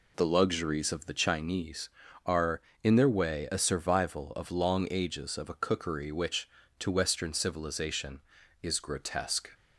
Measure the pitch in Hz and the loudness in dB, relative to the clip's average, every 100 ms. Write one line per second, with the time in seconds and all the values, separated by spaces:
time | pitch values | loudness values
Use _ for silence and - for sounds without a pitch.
0 | _ - 85 87 95 82 82 76 76 80 | _ -2 4 6 6 4 0 0 -2 -4
1 | - 73 - 80 80 92 82 85 - - | -6 0 0 0 0 -2 -4 -10 -14 -16
2 | - - - 87 85 80 _ _ 107 113 | -20 -10 0 2 2 -2 _ _ 6 6
3 | 139 101 82 76 73 95 - 90 87 92 | 6 4 0 -2 -4 -2 2 2 4 4
4 | 87 78 71 - 87 87 90 92 92 92 | 2 -2 -8 -8 -4 0 2 2 0 0
5 | 90 76 71 - 78 85 - 107 90 76 | -2 -4 -8 -8 -8 -8 -2 -2 -2 -4
6 | 73 76 85 - - - _ _ - 92 | -4 -2 -2 -2 -8 -20 _ _ 0 2
7 | 92 - 82 76 92 80 78 - 78 - | 2 0 -2 -2 -4 -4 -8 -4 -4 -4
8 | 71 67 _ - - _ 85 78 - 135 | -8 -12 _ -20 -20 _ -6 -6 -6 -8
9 | - - - - - - _ | -4 -6 -4 -6 -6 -20 _